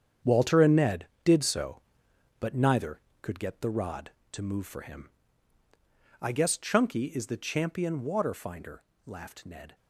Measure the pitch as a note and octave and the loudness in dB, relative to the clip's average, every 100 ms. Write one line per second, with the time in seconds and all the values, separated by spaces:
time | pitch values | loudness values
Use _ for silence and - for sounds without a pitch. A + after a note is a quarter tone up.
0 | _ _ A#2+ A#2+ C3 D#3+ D#3 D#3 C3+ F#2 | _ _ 4 4 6 6 8 6 4 -2
1 | - _ - E3 C3+ - C2+ - _ _ | -8 _ 4 4 2 -4 -6 -10 _ _
2 | _ _ _ _ A2+ B2+ C3+ B2+ D#2+ D#2 | _ _ _ _ -6 2 4 4 -2 -12
3 | _ _ - F2+ F#2+ - A#2 A2 F2+ D2 | _ _ -10 -6 -6 -4 -4 -4 -4 -8
4 | C#2+ _ _ - G2+ G2+ F#2+ - - D2 | -14 _ _ -10 -6 -6 -6 -14 -14 -18
5 | C#2+ _ _ _ _ _ _ _ _ _ | -20 _ _ _ _ _ _ _ _ _
6 | _ _ A#2+ B2 E3+ - - G#3+ B3 A#2 | _ _ -6 -2 -2 -2 2 2 2 -2
7 | B2+ C3+ A2 A2+ - D#3 E3 F3+ E3+ D#3 | -4 -6 -6 -8 -4 -2 -2 -4 -4 -4
8 | B2 G#3 E3 - - E2+ D#2 - _ _ | -4 -2 -2 -4 -10 -12 -14 -18 _ _
9 | - F#2 - - F2+ D#2+ D#2 _ | -16 -14 -14 -16 -18 -16 -18 _